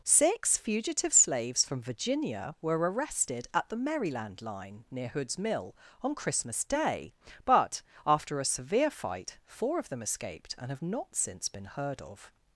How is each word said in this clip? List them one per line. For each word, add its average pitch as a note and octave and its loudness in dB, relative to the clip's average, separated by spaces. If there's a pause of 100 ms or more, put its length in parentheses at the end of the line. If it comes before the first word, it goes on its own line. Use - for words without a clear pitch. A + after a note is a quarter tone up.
Six - 6
fugitive C4 0
slaves B2 6
from B2+ -2
Virginia D3 -2
were E3 2
arrested F#3+ -2
at - 2
the A3 -4
Maryland F#3 -2
line, G#2 -10
near B2+ -6
Hood's C#3 -4
Mill, F3 -4 (260)
on D4 -2
Christmas - -2
day, C3+ -2 (320)
but, G#3 4 (200)
after D3+ 2
a C3+ -4
severe G#3 2
fight, - -8
four C#4+ -4
of D4 -6
them B2 -6
escaped - -6
and B2+ -8
have C#3 -6
not G#3 -6
since - -4
been G2 -10
heard C#3 -6
of. - -16 (240)